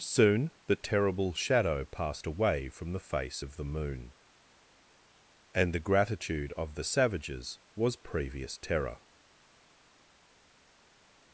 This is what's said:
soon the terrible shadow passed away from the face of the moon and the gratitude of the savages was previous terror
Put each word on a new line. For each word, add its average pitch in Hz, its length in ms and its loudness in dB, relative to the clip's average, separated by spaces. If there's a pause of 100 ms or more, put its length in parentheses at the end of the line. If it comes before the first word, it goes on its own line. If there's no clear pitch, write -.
soon 113 480 4 (160)
the 101 100 4
terrible 98 600 2
shadow 87 500 2
passed 76 420 -6
away 80 440 0
from 85 240 -8
the 95 120 -8
face 67 380 -4
of 69 140 -10
the 76 80 -6
moon 71 500 -6 (1400)
and 90 220 4
the 82 120 -2
gratitude 98 720 2
of 78 200 -6
the 78 80 -6
savages 82 760 -2 (180)
was 120 200 2
previous 67 640 -6
terror 69 420 -2 (2250)